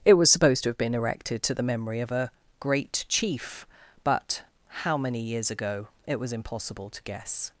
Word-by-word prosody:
It 210 - +12
was 170 -4 +9
supposed 150 -7 +7
to 120 - +2
have 120 - -5
been 115 0 0
erected 115 -1 -2
to - - +3
the - - -2
memory 115 -2 -2
of 120 0 -4
a 125 0 -1 0.3
great 140 0 0
chief, 175 - -1 0.4
but - - +1 0.3
how 155 - -1
many 130 -4 -3
years 115 -1 -2
ago 105 -2 -5 0.2
it 145 -3 -2
was 125 -1 -5
impossible 110 -3 -8
to 105 - -12
guess. - - -5
120 Hz, 190 wpm, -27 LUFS, 115-140 Hz, 0.4 s, It